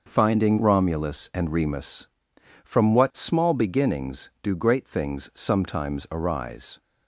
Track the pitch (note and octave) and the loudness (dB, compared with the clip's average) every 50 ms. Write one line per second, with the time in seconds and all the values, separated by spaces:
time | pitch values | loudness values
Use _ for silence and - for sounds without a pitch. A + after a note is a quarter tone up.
0 | _ - - B2 A2 G#2+ A2 G#2+ A2 G#2+ G#2+ G#2+ A2+ G#2+ G2+ G2 F#2+ F2+ D#2+ D2+ | _ -2 2 2 4 4 4 4 4 4 4 4 4 4 4 4 4 2 0 -2
1 | D2+ D2+ D2+ - - - - F2+ F2 D#2+ D#2 E2+ D#2+ D2+ D2 C#2 - - - - | -2 -4 -6 -8 -12 -8 -4 -4 -4 0 0 0 0 0 -2 -6 -8 -10 -14 -14
2 | - _ _ _ _ _ _ _ _ - - - _ _ - B2+ G#2+ A2 A2 A#2+ | -16 _ _ _ _ _ _ _ _ -20 -20 -20 _ _ 0 2 4 4 4 4
3 | C3 C3+ _ - - - E3 E3 E3+ E3+ D#3+ B2 A2+ F#2+ F2 C3 C#3+ B2+ E2 C#2 | 2 2 _ -8 -4 -2 0 0 2 0 0 0 -2 0 0 0 0 0 0 -2
4 | C2+ C2+ C2+ - - - _ _ - G2+ G2 E2 D#2+ A2+ B2 C3+ _ _ - F#2 | -4 -8 -8 -10 -14 -18 _ _ -4 -4 -2 2 2 2 2 2 _ _ -4 -4
5 | D2 C#2+ C#2+ C#2 - - _ - - - G#2+ G2 F#2 - - E2+ D2 C#2+ C#2+ C#2+ | -4 -2 -4 -6 -8 -12 _ -8 -2 0 0 0 0 -2 -4 -4 -4 -4 -4 -6
6 | - - D#2+ E2 E2 F2 D#2+ C2+ B1 A#1 A#1 A#1 - - - _ _ _ _ _ | -6 -8 -8 -4 -2 -2 -2 -4 -6 -8 -12 -14 -16 -18 -18 _ _ _ _ _
7 | _ | _